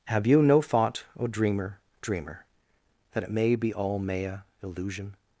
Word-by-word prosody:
Have 110 -2 -1
you 145 +5 +7
no 145 +1 +7
thought 115 -6 0
O 120 - -3
dreamer 105 -3 -2 0.2
dreamer - - -7 0.6
that - - -3
it - - -10
may 110 +2 +2
be 115 -1 -2
all 100 -1 -3
maya, 95 0 -5 0.2
illusion? 95 +2 -8
105 Hz, 155 wpm, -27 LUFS, 95-115 Hz, 0.6 s, you